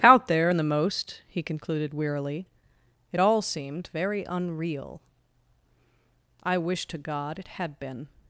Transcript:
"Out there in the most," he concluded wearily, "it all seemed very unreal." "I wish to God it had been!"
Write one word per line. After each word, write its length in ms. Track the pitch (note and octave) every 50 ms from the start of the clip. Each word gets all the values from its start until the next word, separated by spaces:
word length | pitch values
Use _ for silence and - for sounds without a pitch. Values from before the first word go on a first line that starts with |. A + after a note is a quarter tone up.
| -
"Out 240 | F3+ F3 E3+ -
there 220 | - E3 D#3+ E3
in 80 | F3 F3+
the 80 | E3+ D#3
most," 580 | D3+ D3+ D3+ D#3 G3+ - - - - - - - _
he 140 | - F3
concluded 500 | D#3 - D#3+ D3+ - - D#3+ D3+ D3+ C#3+
wearily, 540 | D3 D3 D3+ D3 D3 C#3+ C#3 C#3+ D3 E3 F#3+ _ _ _ _ _ _ _ _ _ _ _ _ _
"it 80 | -
all 240 | F3 F#3 G#3 A3+ A3
seemed 480 | G3+ - - D#3+ C#3 C#3 C#3+ E3+ F3 - -
very 300 | D#3 F3+ G3+ G#3 G3+ -
unreal." 760 | - F3+ F3 F3+ F3 E3 D#3 E3 E3+ D3+ C#3 - - - - _ _ _ _ _ _ _ _ _ _ _ _ _ _ _ _ _ _ _ _ _ _ _ _ _ _ _ _ -
"I 140 | F3+ F3+
wish 280 | F3+ D#3+ E3+ F#3 E3+ -
to 100 | - -
God 420 | D3+ D3 - D3+ D3 C#3+ D3 D#3+ F#3+
it 80 | F#3+
had 320 | - - - F3+ D#3+ C#3+ _
been!" 300 | C#3 C3 C3 A#2 D3+ - _ - _